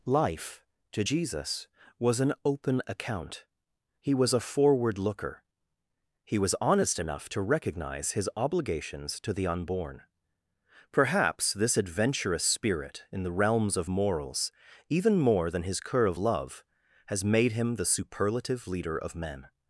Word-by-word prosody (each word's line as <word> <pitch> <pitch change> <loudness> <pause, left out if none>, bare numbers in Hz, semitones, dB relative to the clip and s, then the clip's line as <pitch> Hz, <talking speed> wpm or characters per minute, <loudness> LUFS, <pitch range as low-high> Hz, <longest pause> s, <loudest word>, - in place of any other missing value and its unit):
Life, 80 -2 0 0.3
to 105 - 0
Jesus, 155 +10 -2 0.3
was 120 +1 +2
an 140 +2 +3
open 140 -2 +1
account; - - -7 0.5
he 140 - +1
was 130 -1 +4
a 125 - +4
forward 125 -6 +3
looker; 100 +2 -5 0.8
he 110 - -2
was 95 -2 +2
honest 195 +3 +4
enough 80 -4 -6
to - - -3
recognize 80 - -1
his - - -2
obligations 75 -1 -3
to - - -4
the 95 - -2
unborn. 85 -5 -4 0.9
Perhaps - - +4
this 110 +4 +2
adventurous 110 +8 0
spirit - - +1
in 95 -1 -5
the 90 - -4
realms 105 +1 +3
of 95 0 -3
morals, 95 -9 -1 0.4
even 185 +5 +4
more 115 - +4
than 90 0 -3
his 95 -2 -2
cur - - +2
of - - -1
love, - - -2 0.4
has 100 -1 -2
made 110 +3 +4
him 120 +1 -1
the 90 -4 -3
superlative 120 +5 0
leader 85 -3 -4
of - - -8
men." 75 -5 -9
105 Hz, 145 wpm, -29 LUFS, 85-125 Hz, 0.9 s, was